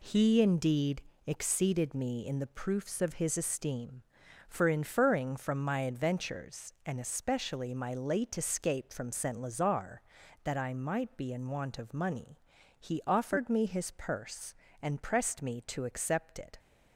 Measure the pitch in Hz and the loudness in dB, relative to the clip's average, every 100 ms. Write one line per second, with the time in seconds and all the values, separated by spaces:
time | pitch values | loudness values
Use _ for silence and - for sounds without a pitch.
0 | - 208 220 226 214 170 160 151 143 139 | 2 6 8 8 8 6 4 4 2 -2
1 | - _ - 151 - - 190 175 151 135 | -8 _ -6 -4 -2 2 4 4 0 0
2 | 123 120 113 139 139 - - 202 - - | -2 -2 -2 -4 -4 -6 -2 -2 -4 -2
3 | 175 - 165 170 - - 151 127 120 127 | -2 0 0 0 -2 -2 -2 -4 -6 -14
4 | - _ - - - - 170 151 147 - | -20 _ -20 -20 -18 2 4 4 0 4
5 | 269 185 127 135 - 139 143 139 135 123 | 4 4 0 -4 -2 0 0 0 -2 0
6 | 156 180 - - - - - _ - 127 | 0 0 -2 -8 -10 -14 -16 _ -6 -6
7 | 120 - - 262 - 135 123 127 123 127 | -4 -4 0 0 -2 -4 -4 -4 -4 -4
8 | 135 180 240 - - - 170 135 - - | 0 0 0 -4 -2 0 0 0 -4 -8
9 | 123 - 139 120 123 117 185 156 92 - | -6 -2 -4 -4 -6 0 2 2 -4 -16
10 | _ - - - - 139 127 131 135 208 | _ -20 -20 -8 -2 -2 -2 -2 -2 -2
11 | 247 - 131 123 127 143 139 - 113 139 | -4 -6 -6 -4 -4 -4 -4 -6 -8 -2
12 | 180 139 - - _ _ - _ - 165 | -2 -2 -8 -20 _ _ -20 _ -4 -4
13 | - 202 - - 240 220 220 180 - - | 2 2 4 0 2 2 2 0 -4 -8
14 | - 117 110 - - - - - 151 143 | -4 -4 -4 -12 -14 -16 -20 -6 -4 -4
15 | - 226 - - 135 120 - - 127 - | 0 0 0 -4 -6 -6 -6 -6 -6 -4
16 | - 165 - - - - _ _ _ | 0 0 -2 -16 -16 -20 _ _ _